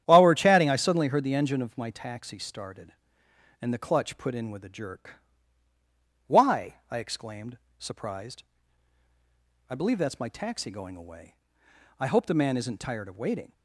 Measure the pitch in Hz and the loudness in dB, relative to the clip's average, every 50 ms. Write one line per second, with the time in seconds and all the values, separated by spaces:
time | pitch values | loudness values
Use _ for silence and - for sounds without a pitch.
0 | _ - 165 175 185 175 160 - - 196 196 180 160 143 135 131 - 190 175 170 | _ 10 10 10 10 10 6 6 6 6 8 8 6 4 2 2 2 2 2 2
1 | 151 131 131 147 135 135 135 139 147 131 139 131 123 110 - - 120 113 107 - | 2 2 0 -2 -2 0 0 0 0 0 0 -4 -4 -6 -6 -8 -8 -8 -8 -10
2 | - 127 120 113 - - - 95 - - - 113 101 95 95 - - - _ _ | -12 -12 -12 -12 -12 -14 -14 -14 -14 -14 -12 -12 -12 -12 -14 -16 -20 -20 _ _
3 | _ _ _ _ _ _ _ _ _ _ _ _ - 120 120 117 - - 170 143 | _ _ _ _ _ _ _ _ _ _ _ _ -6 -6 -6 -6 -4 -2 -2 -2
4 | 127 - - - - 135 123 120 113 107 104 98 98 95 92 - 110 95 92 - | -2 -4 -12 -8 -8 -8 -6 -6 -8 -8 -10 -12 -14 -16 -14 -12 -12 -12 -12 -16
5 | _ - - _ _ _ _ _ _ _ _ _ _ _ _ _ _ _ _ _ | _ -20 -20 _ _ _ _ _ _ _ _ _ _ _ _ _ _ _ _ _
6 | _ _ _ _ _ _ 139 208 269 277 196 117 92 87 - _ _ _ 120 120 | _ _ _ _ _ _ 6 6 6 6 2 -2 -4 -10 -16 _ _ _ -8 -8
7 | 107 - - - - 110 107 104 107 120 123 - _ _ _ _ - - 127 - | -8 -8 -12 -12 -12 -14 -12 -12 -12 -14 -14 -16 _ _ _ _ -12 -12 -12 -10
8 | - 110 98 98 104 123 - - - _ _ _ _ _ _ _ _ _ _ _ | -8 -10 -10 -10 -12 -14 -18 -20 -20 _ _ _ _ _ _ _ _ _ _ _
9 | _ _ _ _ _ _ _ _ _ _ _ _ _ _ 127 131 165 220 254 190 | _ _ _ _ _ _ _ _ _ _ _ _ _ _ -8 -4 -2 -2 0 0
10 | 156 135 - - 123 117 - - 202 226 233 - - 113 95 104 95 95 92 87 | -2 -4 -4 -6 -10 -10 -8 -8 -8 -8 -8 -8 -10 -10 -10 -10 -12 -12 -14 -14
11 | 85 85 82 82 85 85 _ _ _ _ _ _ _ _ _ - - _ _ _ | -16 -18 -18 -20 -20 -20 _ _ _ _ _ _ _ _ _ -20 -20 _ _ _
12 | 135 135 156 233 - - 175 156 143 139 131 123 113 123 110 - - 131 120 107 | -4 0 0 0 0 2 0 0 2 0 0 -2 -4 -6 -10 -8 -8 -8 -8 -8
13 | 101 95 90 101 120 190 240 156 - - _ _ | -10 -14 -12 -8 -6 -4 -4 -6 -8 -14 _ _